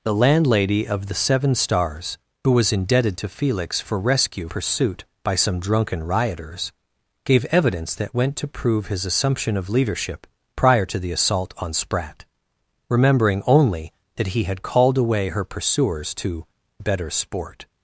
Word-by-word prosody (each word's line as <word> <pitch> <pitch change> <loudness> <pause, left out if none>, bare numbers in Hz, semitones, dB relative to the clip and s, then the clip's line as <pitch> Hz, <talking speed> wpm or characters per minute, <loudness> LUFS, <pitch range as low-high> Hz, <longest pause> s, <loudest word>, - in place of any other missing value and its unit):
The 110 -2 -1
landlady 110 -5 +3
of 100 -1 -3
the 100 - -6
Seven 135 +3 +2
Stars, 85 -7 -1 0.3
who 130 - +4
was 115 -4 +4
indebted 105 +1 +1
to 105 - -6
Felix 95 - -2
for 105 - -4
rescue 105 -6 +1
pursuit - - -2 0.2
by - - 0
some 90 - +2
drunken 100 -3 -1
rioters, 90 -4 -3 0.5
gave 130 -3 +4
evidence 85 - +1
that 105 +4 -6
went 130 +4 0
to 145 - -3
prove 115 -8 -2
his 100 -2 -3
assumption 115 +2 0
of 95 0 -5
leadership 130 +5 -2 0.3
prior 125 -7 +4
to 95 - -5
the 90 -1 -6
assault 90 +1 +1
on 85 -3 -6
Spratt, - - -3 0.6
remembering 120 -6 +4
only 110 - +4 0.2
that 115 -5 -3
he 110 +3 -1
had 95 -1 -6
called 130 +2 +3
away 110 -6 +1
her 100 -2 -3
pursuers 75 -4 -1
to 85 -2 -6 0.3
"better 90 -6 -3
sport." - - -4
105 Hz, 155 wpm, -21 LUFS, 90-125 Hz, 0.6 s, who